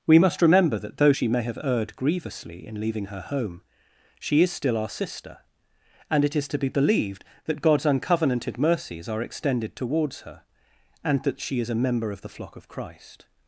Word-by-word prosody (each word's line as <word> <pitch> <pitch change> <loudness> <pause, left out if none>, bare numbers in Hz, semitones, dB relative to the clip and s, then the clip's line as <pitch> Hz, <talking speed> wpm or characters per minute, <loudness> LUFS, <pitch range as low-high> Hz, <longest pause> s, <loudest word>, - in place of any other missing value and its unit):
We 160 0 +10
must 180 +1 +4
remember 170 0 +6
that - - -11
though 145 -1 +7
she 135 -3 +1
may 120 +1 +1
have 115 0 -5
erred 120 -6 -1
grievously 135 - -4
in 110 -1 -8
leaving 110 -2 -3
her 100 -1 -9
home, 105 -9 -5 0.6
she 150 +3 +4
is 180 - +2
still 130 -8 -1
our 110 -1 -2
sister: - - -7 0.7
and 150 -2 +3
it 145 +2 -1
is 145 -1 0
to 145 - -2
be 135 -1 0
believed 130 - +1 0.2
that 155 -2 -2
God's 155 -3 +4
uncovenanted 145 -3 +1
mercies 150 - -1
are 110 0 -2
extended 120 -2 -3
towards 145 +3 -2
her, - - -16 0.6
and 140 -1 0
that 140 -1 -2
she 130 - -2
is 120 0 -2
a 120 - -2
member 120 -3 0
of 100 - -11
the - - -12
flock - - -12
of - - -17
Christ." - - -12
135 Hz, 195 wpm, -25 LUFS, 110-150 Hz, 0.7 s, We